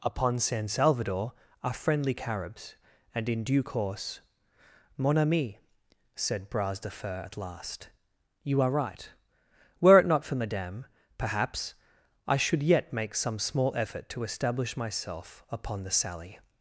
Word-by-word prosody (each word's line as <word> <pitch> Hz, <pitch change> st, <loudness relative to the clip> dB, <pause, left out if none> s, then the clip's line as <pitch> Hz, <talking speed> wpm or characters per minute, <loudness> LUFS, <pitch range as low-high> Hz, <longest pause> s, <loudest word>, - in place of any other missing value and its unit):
Upon 125 Hz, -1 st, 0 dB
San 110 Hz, -2 st, +1 dB
Salvador 115 Hz, -3 st, +2 dB, 0.3 s
are 125 Hz, -, -1 dB
friendly 145 Hz, -4 st, +1 dB
Caribs, 105 Hz, -7 st, -7 dB, 0.4 s
and 115 Hz, 0 st, -2 dB
in 115 Hz, -1 st, -1 dB
due 135 Hz, +5 st, +3 dB
course" 100 Hz, -5 st, -5 dB, 0.8 s
"Mon 140 Hz, +3 st, +3 dB
ami," 150 Hz, -, +2 dB, 0.6 s
said 100 Hz, -1 st, -2 dB
Bras 100 Hz, -4 st, -2 dB
de -, -, -7 dB
Fer 95 Hz, -2 st, -7 dB
at -, -, -14 dB
last, 90 Hz, -4 st, -9 dB, 0.5 s
"you 140 Hz, -1 st, +2 dB
are 130 Hz, -1 st, +4 dB
right. 145 Hz, -3 st, -3 dB, 0.7 s
Were 190 Hz, +2 st, +13 dB
it -, -, +5 dB
not 155 Hz, -3 st, +3 dB
for 140 Hz, -, -4 dB
madame, 105 Hz, -1 st, -4 dB, 0.3 s
perhaps, -, -, -2 dB, 0.5 s
I 140 Hz, -, +4 dB
should 145 Hz, +2 st, +2 dB
yet 165 Hz, +2 st, +4 dB
make 110 Hz, -2 st, -3 dB
some 110 Hz, -1 st, -1 dB
small 130 Hz, +5 st, +1 dB
effort 110 Hz, -3 st, -4 dB
to 120 Hz, -, -6 dB
establish 120 Hz, +3 st, -2 dB
myself 115 Hz, -6 st, -6 dB
upon 100 Hz, -2 st, -7 dB
the 95 Hz, -, -9 dB
Sally. 90 Hz, -2 st, 0 dB
120 Hz, 145 wpm, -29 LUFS, 100-140 Hz, 0.8 s, Were